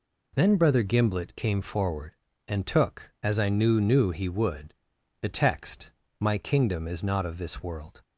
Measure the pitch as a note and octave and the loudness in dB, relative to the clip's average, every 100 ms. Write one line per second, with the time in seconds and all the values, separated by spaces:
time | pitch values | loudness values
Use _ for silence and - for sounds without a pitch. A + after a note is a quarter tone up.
0 | _ _ _ - F#3+ G3 D#3+ B2+ G2+ A#2+ | _ _ _ 0 4 6 4 4 4 4
1 | A2+ F#2 F2 - A2+ G2+ - G#2+ F#2+ D#2 | 4 0 -6 -4 -2 -2 -2 -2 -2 -4
2 | D2+ _ _ _ - G2+ F#2 D#3+ C3 - | -10 _ _ _ -6 -4 0 2 0 -4
3 | - _ G#2+ G#2+ G2+ G2+ A2+ A2 G2+ C3+ | -20 _ -2 0 0 2 2 2 4 4
4 | G2+ D#2+ F#2 F#2 A2 D2 D2+ _ _ _ | 2 -2 -4 -2 -2 -4 -14 _ _ _
5 | _ _ G#2+ - C3+ - - - - _ | _ _ -8 0 0 0 -10 -12 -16 _
6 | _ _ G#2+ G#2 - C#3+ A#2+ E2+ D#2+ E2+ | _ _ -2 -2 0 0 2 -2 -4 -4
7 | G2 G2 F2 E2+ E2+ - F2+ E2 D#2 - | -2 -2 -2 -6 -8 -8 -8 -10 -12 -20
8 | _ | _